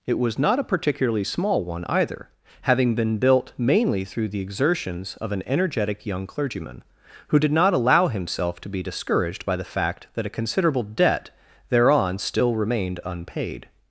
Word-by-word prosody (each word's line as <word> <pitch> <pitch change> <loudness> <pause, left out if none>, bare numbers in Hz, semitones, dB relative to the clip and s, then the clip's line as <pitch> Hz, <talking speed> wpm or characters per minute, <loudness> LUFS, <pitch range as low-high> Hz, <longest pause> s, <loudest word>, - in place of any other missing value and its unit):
It 125 - +1
was 120 -2 -1
not 150 - +3
a - - 0
particularly 135 - 0
small 185 - 0
one 85 0 -7
either, - - -1 0.3
having 125 -2 +3
been 110 -1 0
built 130 +1 +4
mainly 130 - +2
through 105 +3 -4
the 100 0 -4
exertions 95 - -2
of 110 -1 -6
an 95 -2 -3
energetic 120 - -1
young 95 -2 -4
clergyman, 95 - -6 0.4
who 150 - +5
did 150 0 +2
not 175 +5 +5
allow 130 +8 +5
himself 90 - -3
to - - -10
be 95 -2 -4
discouraged - - -2
by - - 0
the - - -5
fact - - -3
that - - -3
a - - -7
considerable 130 - +1
debt 105 +1 +1 0.4
thereon 120 -6 +4
still 120 +4 +1
remained 105 -5 -1
unpaid. 90 -1 -7
115 Hz, 170 wpm, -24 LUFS, 95-140 Hz, 0.4 s, who